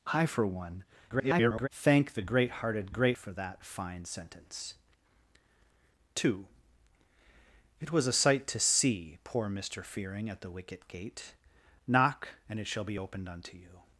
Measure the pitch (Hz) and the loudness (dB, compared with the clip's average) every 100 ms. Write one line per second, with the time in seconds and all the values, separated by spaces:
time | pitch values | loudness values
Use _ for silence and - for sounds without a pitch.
0 | - 151 165 - 104 92 87 90 - - | 0 2 2 2 0 0 -8 -10 -14 -20
1 | - 127 131 135 117 110 127 - 147 143 | -4 0 2 4 4 2 -4 2 6 6
2 | 143 - 92 127 123 - 117 107 95 107 | 6 -2 2 2 2 0 -2 -2 -4 2
3 | 123 120 - 92 92 98 - - 90 90 | 2 2 -6 -8 -8 -8 -12 -8 -8 -8
4 | 85 - 85 85 - - - - _ _ | -10 -10 -12 -16 -16 -14 -12 -16 _ _
5 | _ _ _ _ _ _ _ _ _ _ | _ _ _ _ _ _ _ _ _ _
6 | _ - 156 98 98 - _ _ _ _ | _ 0 0 0 -8 -20 _ _ _ _
7 | _ _ _ - - - _ _ 160 160 | _ _ _ -20 -20 -20 _ _ 0 2
8 | 127 - 143 139 135 110 - - 139 101 | 2 4 4 4 0 0 2 4 4 2
9 | 80 82 - 120 104 98 - - - - | -6 -16 -4 -2 -2 -4 -6 -10 -10 -8
10 | 95 98 110 98 92 90 90 92 - 90 | -6 -6 -8 -8 -10 -12 -12 -14 -12 -12
11 | 104 - - - _ _ _ _ - 127 | -10 -12 -18 -20 _ _ _ _ 4 6
12 | 135 - - - - 107 101 113 101 101 | 6 2 -14 -16 -10 -8 -4 -4 -4 -6
13 | 95 98 95 87 - 90 90 90 - | -6 -8 -8 -10 -14 -18 -20 -20 -20